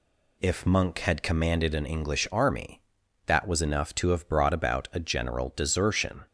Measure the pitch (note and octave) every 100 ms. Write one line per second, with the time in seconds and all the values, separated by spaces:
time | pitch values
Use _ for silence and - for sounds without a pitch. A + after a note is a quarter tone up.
0 | _ _ _ _ F#2 - F2+ F#2+ F#2 -
1 | - D#2 - D#2+ E2 E2 E2 D#2 D2 D#2
2 | D2+ C#2+ - G#2 C3+ B1+ - - _ _
3 | _ _ - D#2+ - E2 D#2 D2 D2 -
4 | F2+ F2 - D#2 D2 E2 A#1+ B1+ - F2
5 | D#2+ C#2 B1 A#1+ B1+ - C#2+ - G#2 -
6 | - - -